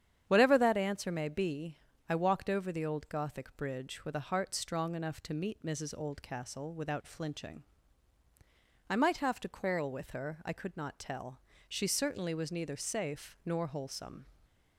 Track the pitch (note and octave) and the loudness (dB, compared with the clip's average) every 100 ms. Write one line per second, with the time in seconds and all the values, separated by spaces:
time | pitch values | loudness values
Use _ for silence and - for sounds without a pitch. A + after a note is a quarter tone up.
0 | _ _ _ G3 C4 C4+ A#3 G#3 G3 G3+ | _ _ _ 8 10 10 8 6 2 0
1 | - E3+ D3+ D3+ F#3 C#3+ E3 D3+ - _ | -2 0 0 0 0 0 -6 -10 -20 _
2 | - E3 F3+ F#3+ - G3 F#3 E3 D#3 D3+ | -2 2 4 2 2 0 0 -2 0 -2
3 | - D3+ D3 C3+ - - C#3 C3 C3 - | -2 -2 -2 -6 -12 -4 -4 -4 -6 -8
4 | - D3 C#3 F#3 G3 - - E3 E3 E3+ | -4 -6 0 0 0 -4 -2 0 0 0
5 | D#3+ D3+ - D#3 G3 - D#3+ D3+ D3+ - | -4 -4 -4 -2 -2 -4 -4 -2 -4 -4
6 | D3+ C#3+ - B2+ B2 C3 D3+ E3 D3+ D3 | -4 -6 -8 -8 -6 -8 -6 -4 -2 -2
7 | - - D#3+ D3 - D#2+ - _ _ _ | -4 -6 -4 -4 -10 -12 -18 _ _ _
8 | _ _ _ _ - _ _ _ - G3 | _ _ _ _ -20 _ _ _ -2 4
9 | D#4 - C4+ A#3+ F3+ - F#3+ F3+ C#3+ B2+ | 4 4 -2 -2 -8 -2 0 2 0 -4
10 | - C3+ C#3+ D#3 - - F#3+ F3 C#3+ - | -6 -6 -6 -6 -6 -6 -6 -4 -6 -6
11 | - C3 B2 C3 _ - - - G3 - | -8 -6 -8 -12 _ -20 -8 -2 0 2
12 | C#4+ - F3 D#3+ D#3+ E3+ E3 C#3+ - A3+ | 0 0 -2 -2 -2 -2 -4 -4 -2 -2
13 | D#3+ D3 - - - E3+ E3 D3 C3+ - | -2 -6 -10 -10 -2 0 0 -4 -6 -8
14 | - - C3+ - - _ _ | -10 -12 -18 -20 -20 _ _